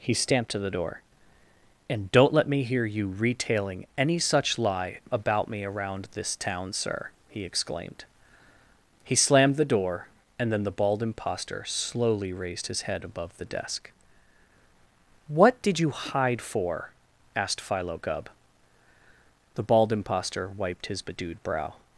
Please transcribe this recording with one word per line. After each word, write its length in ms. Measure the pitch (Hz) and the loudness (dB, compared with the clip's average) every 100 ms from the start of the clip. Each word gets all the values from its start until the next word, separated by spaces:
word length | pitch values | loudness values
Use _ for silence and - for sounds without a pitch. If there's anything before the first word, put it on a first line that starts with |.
He 140 | - | 0
stamped 340 | 113 - 131 113 | 0 2 2 2
to 80 | 104 | -4
the 120 | 98 | -2
door. 320 | 92 85 - _ _ _ _ _ _ _ _ - | -4 -4 -8 _ _ _ _ _ _ _ _ -6
"And 240 | 117 98 | -6 6
don't 220 | 123 135 | 8 8
let 140 | 156 143 | 6 2
me 160 | 143 | 0
hear 220 | 120 127 | 0 0
you 240 | 110 107 101 | 0 -2 -2
retailing 760 | 95 117 120 - 113 98 92 - | 0 0 0 0 0 0 -6 -8
any 220 | - 139 170 | -2 0 0
such 400 | - 147 - - | 2 2 2 0
lie 420 | 110 92 90 - - | 0 0 -4 -8 -4
about 360 | 123 107 107 - | -2 2 0 0
me 160 | 104 | -6
around 440 | 101 104 98 98 95 | -6 -6 -6 -6 -8
this 200 | - - | -8 -6
town, 380 | - - 90 92 | -4 -4 -4 -6
sir!" 380 | - - - - _ _ | -6 -4 -6 -8 _ _
he 160 | 110 | -10
exclaimed. 640 | 90 - - 82 - - - _ _ - - - _ _ _ _ | -6 -6 -4 -6 -8 -14 -20 _ _ -20 -20 -20 _ _ _ _
He 100 | - | 0
slammed 440 | 131 - 139 135 139 | 2 6 8 8 4
the 80 | |
door, 440 | 143 110 92 87 - _ _ - | 2 2 2 -4 -10 _ _ -4
and 120 | 117 | 0
then 120 | 107 | 2
the 80 | 101 | 0
Bald 320 | 95 101 107 | 2 2 2
Impostor 640 | 113 110 - 90 - 95 | -2 -4 -6 -6 -6 -8
slowly 680 | - - - 120 117 107 95 | -6 -6 -4 0 2 2 -2
raised 320 | 90 90 87 | -4 -6 -6
his 160 | - 92 | -6 -6
head 220 | - 90 | -4 -6
above 340 | 87 87 85 - | -6 -10 -10 -10
the 80 | |
desk. 460 | - - - - - _ _ - _ _ _ _ _ _ _ _ _ _ - | -8 -8 -6 -10 -10 _ _ -20 _ _ _ _ _ _ _ _ _ _ -4
"What 340 | 151 214 254 | 6 6 8
did 200 | 208 160 | 0 2
you 120 | 160 | 0
hide 520 | - - 139 127 120 | 0 -4 0 2 0
for?" 500 | - 113 87 80 - _ _ _ _ | -2 -2 -2 -4 -8 _ _ _ _
asked 260 | 110 98 - | -4 -2 -4
Philo 380 | - 98 90 82 | -2 -2 -2 -6
Gubb. 300 | - 76 - _ _ _ _ _ _ _ _ _ _ _ _ | -4 -4 -6 _ _ _ _ _ _ _ _ _ _ _ _
The 100 | - | -8
Bald 260 | 107 113 110 | 4 4 6
Impostor 580 | 110 95 92 - 98 95 | 0 0 -4 -2 -6 -6
wiped 380 | 98 92 90 - | -4 -4 -4 -8
his 160 | 98 | -8
bedewed 400 | - 90 87 82 | -8 -8 -8 -8
brow. 360 | 107 80 76 - _ | -4 -4 -4 -10 _